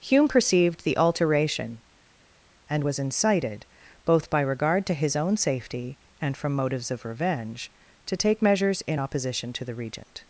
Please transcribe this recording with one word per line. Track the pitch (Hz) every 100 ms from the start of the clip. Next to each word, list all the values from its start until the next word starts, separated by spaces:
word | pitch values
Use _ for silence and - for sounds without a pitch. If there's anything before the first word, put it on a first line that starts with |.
Hume | - 269 294
perceived | 254 - 180 175 165
the | 156 -
alteration, | 165 170 165 151 151 - 113 113 _ _ _ _ _ _ _ _ _
and | 151
was | 143 143
incited, | 135 - 220 196 127 104 - - - - -
both | 165 -
by | 151
regard | 135 131 151 185 190
to |
his | 151 147
own | 147 170 214
safety | - 131 - 123 123 139 _ _
and | 147
from | 135 147
motives | 139 131 131 120
of | 123
revenge, | 113 113 180 143 110 113 - _ _ _ -
to | 185
take | 214 214
measures | 208 196 196 190
in | - 151
opposition | 135 143 127 120 120
to | 123
the | 123
regent. | 117 113 107 107 -